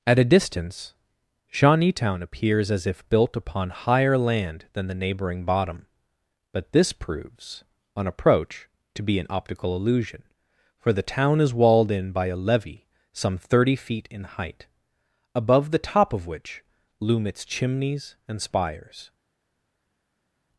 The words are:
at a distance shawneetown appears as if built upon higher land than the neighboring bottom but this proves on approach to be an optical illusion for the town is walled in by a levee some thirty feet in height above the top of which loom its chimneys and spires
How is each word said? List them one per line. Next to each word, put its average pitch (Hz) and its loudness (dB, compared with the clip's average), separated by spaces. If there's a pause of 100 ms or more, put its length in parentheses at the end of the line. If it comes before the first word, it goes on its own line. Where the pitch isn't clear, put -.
at 123 6
a 123 6
distance 120 0 (580)
shawneetown 143 2
appears 107 0
as 98 0
if - -6
built 113 2
upon 95 -4
higher 131 2
land 110 -2
than 95 -4
the 95 -6
neighboring 92 -4
bottom 90 -2 (680)
but - -6
this 170 2
proves - -12 (340)
on 98 -2
approach - 0 (260)
to 107 -8
be 101 0
an 85 -6
optical 90 -4
illusion 110 -2 (540)
for 117 0
the 95 -2
town 143 0
is 139 2
walled 113 6
in 95 -4
by 92 -2
a 90 -4
levee 95 -2 (240)
some 95 -4
thirty 123 2
feet 113 -8
in 104 -14
height - -10 (680)
above 127 2
the 160 0
top - 2
of 87 -6
which - -14 (380)
loom 110 0
its - -8
chimneys 135 -4 (140)
and 107 -8
spires - -6 (1500)